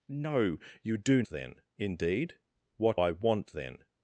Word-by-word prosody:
"No, 140 - 0 0.2
you 110 +1 -1
do 130 +5 +5
then." 65 -8 -10 0.2
"Indeed? 90 -3 -1 0.4
What 110 -4 +3
I 90 -1 +4
want, 105 +3 +1
then?" 65 -1 -10
105 Hz, 135 wpm, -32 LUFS, 85-115 Hz, 0.4 s, do